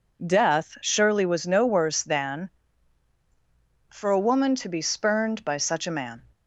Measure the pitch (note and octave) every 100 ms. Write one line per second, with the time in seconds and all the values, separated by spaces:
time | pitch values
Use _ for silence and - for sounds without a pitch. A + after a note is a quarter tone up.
0 | _ _ E3+ F#3+ G#3+ D3+ - - - -
1 | G#3+ G#3 F#3 E3+ F3 F#3 B3 G3 D#3+ -
2 | D#3 D3 C#3 C#3+ F#3+ _ _ _ _ _
3 | _ _ _ _ _ _ _ _ _ -
4 | G3+ G3 G#3 C4+ C4+ B3+ G3 E3+ D#3+ -
5 | G#3+ G#3+ A3 A3 - C#3+ - E3 F3+ D#3
6 | B2 A#2+ - _